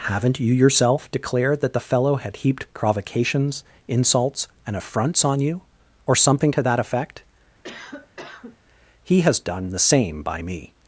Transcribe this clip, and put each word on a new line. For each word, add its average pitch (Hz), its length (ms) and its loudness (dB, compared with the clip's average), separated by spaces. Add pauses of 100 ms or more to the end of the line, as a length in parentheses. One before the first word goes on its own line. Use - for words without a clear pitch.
'Haven't 123 340 0
you 117 120 2
yourself 127 600 4
declared 131 500 -2
that 135 120 -2
the - 60 0
fellow 135 360 0
had 110 220 -8
heaped - 360 -2
provocations, 120 880 -2 (240)
insults, 127 600 0 (180)
and 104 100 -8
affronts 113 480 -2
on 139 160 2
you, 156 220 -2 (460)
or 131 80 4
something 139 380 4
to 143 100 0
that 120 160 2
effect? - 440 -6 (1800)
He 185 200 4
has 160 180 2
done 92 320 -6
the 95 80 -4
same 87 420 2
by 80 220 -6
me. 87 320 -10 (120)